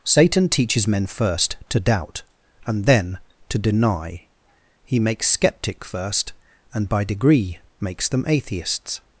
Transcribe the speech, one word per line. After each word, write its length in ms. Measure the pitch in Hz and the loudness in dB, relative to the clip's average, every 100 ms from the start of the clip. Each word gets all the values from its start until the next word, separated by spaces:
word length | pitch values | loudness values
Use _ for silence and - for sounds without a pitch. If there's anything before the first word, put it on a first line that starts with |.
Satan 460 | - - 170 190 185 | 2 4 6 4 2
teaches 380 | - 117 123 101 | 2 0 0 2
men 180 | 101 | 0
first 520 | 98 - 107 82 - - - | -2 -2 -2 0 -4 -4 -2
to 100 | 120 | 0
doubt, 440 | 95 104 76 - - _ _ _ | 2 0 -2 -14 -16 _ _ _
and 200 | - 107 | -6 0
then 340 | 104 120 90 92 - _ - | 4 4 2 -10 -14 _ -6
to 100 | 110 | -2
deny. 720 | 107 107 113 90 82 82 _ _ _ _ _ _ | 2 2 2 0 -6 -12 _ _ _ _ _ _
He 160 | _ 127 | _ 0
makes 300 | 110 113 - | 0 0 -2
skeptic 540 | - - - - - | 0 0 0 -10 -10
first, 480 | - 92 98 - - - _ _ _ | -10 -8 -4 -4 -6 -12 _ _ _
and 160 | 113 101 | -6 -2
by 140 | 104 | -2
degree 560 | 101 101 135 147 92 85 - _ | -2 0 4 4 2 -8 -16 _
makes 300 | 101 90 - | -8 -6 -4
them 160 | 127 135 | -2 0
atheists." 760 | 151 - 92 - - - - _ _ | -2 -2 -8 -6 -8 -8 -14 _ _